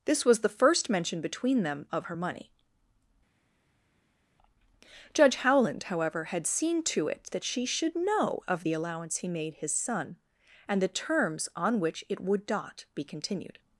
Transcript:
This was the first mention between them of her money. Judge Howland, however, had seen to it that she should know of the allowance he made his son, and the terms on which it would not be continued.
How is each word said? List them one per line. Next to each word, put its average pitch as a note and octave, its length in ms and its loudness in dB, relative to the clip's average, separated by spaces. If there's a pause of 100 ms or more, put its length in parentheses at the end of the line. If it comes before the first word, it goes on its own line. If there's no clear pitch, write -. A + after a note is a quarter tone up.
This D4 200 2
was A#3 140 8
the G#3 100 2
first D#4+ 400 4
mention F3 320 0
between B3 420 0
them D3 280 -4
of E3 160 -4
her F3 100 -8
money. E3+ 380 -6 (2500)
Judge C#4+ 240 6
Howland, B3+ 480 4
however, D#3+ 420 -2
had E3+ 200 -4
seen E4 380 0
to E3+ 240 0
it - 240 -6
that F#3 120 -4
she B3 220 -2
should D#4+ 300 -2
know F#4 520 0
of F3+ 160 -2
the D#3+ 120 0
allowance E3 440 -4
he F#3+ 100 -6
made D#3+ 280 -4
his D3+ 200 -6
son, F3 420 -4 (500)
and G3+ 140 2
the F#3+ 60 4
terms F#3+ 680 -2
on G3+ 240 2
which D#3+ 300 -2
it G3+ 100 -4
would G3+ 300 -2
not G3 360 -6 (100)
be D3+ 80 -6
continued. - 560 -8 (200)